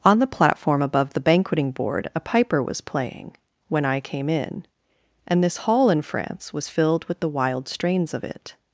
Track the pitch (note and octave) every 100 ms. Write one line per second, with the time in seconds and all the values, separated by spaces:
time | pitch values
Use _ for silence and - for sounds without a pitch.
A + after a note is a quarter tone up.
0 | G3 A3 C4 - D#3 - - C#3+ C#3 C#3
1 | C#3 C#3+ C3+ F3 F#3 D#3 C#3 C3 A2+ -
2 | - D#3+ - A#3 A#3+ D3 A#2+ - - D3+
3 | B2 - - - _ _ _ D3+ C#3+ C3+
4 | C3+ C#3 C#3 D#3+ - - - _ _ _
5 | _ _ - F3 F3 - - A#3 C4 D3+
6 | D3+ - D#2 - - D3+ - - D#3 E3
7 | - F3 D#3+ C#3+ C3 B2+ C3 - F3 F#3
8 | D#3+ B2 - - - - _